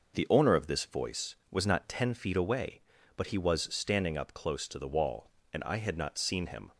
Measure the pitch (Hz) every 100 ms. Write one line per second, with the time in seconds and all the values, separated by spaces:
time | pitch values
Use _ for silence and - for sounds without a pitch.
0 | _ - - 120 143 82 76 69 - 69
1 | 58 - - - _ 95 98 87 - -
2 | 123 117 101 92 90 127 92 - _ -
3 | _ - - 101 87 85 - - - 101
4 | 90 76 69 - 82 71 - - 69 76
5 | 71 55 - _ _ - 64 110 107 82
6 | 76 - - 95 85 55 50